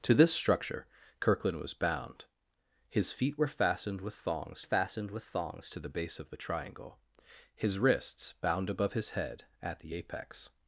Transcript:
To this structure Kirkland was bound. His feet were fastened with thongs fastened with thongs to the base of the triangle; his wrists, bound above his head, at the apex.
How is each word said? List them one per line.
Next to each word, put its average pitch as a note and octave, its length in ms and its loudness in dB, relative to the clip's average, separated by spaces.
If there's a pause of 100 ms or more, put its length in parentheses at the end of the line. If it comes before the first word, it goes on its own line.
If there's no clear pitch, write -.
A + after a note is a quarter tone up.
To A#2+ 120 6
this D#3+ 180 8
structure - 540 2 (320)
Kirkland F#2+ 400 2
was - 160 -6
bound. A#2+ 500 -2 (640)
His - 220 2
feet - 260 0
were D3 100 2
fastened F#2+ 540 0
with G2+ 140 -6
thongs - 500 -4
fastened G2 520 -2
with G#2+ 140 -8
thongs - 480 -4
to E2 100 -6
the D2+ 80 -8
base E2 300 -4
of - 120 -10
the - 60 -10
triangle; - 640 -6 (560)
his G2 240 0
wrists, - 640 2
bound F2+ 280 0
above G2+ 260 0
his A2 160 -2
head, C#2 340 -4 (180)
at E2 160 -6
the D#2+ 160 -10
apex. - 560 -8 (200)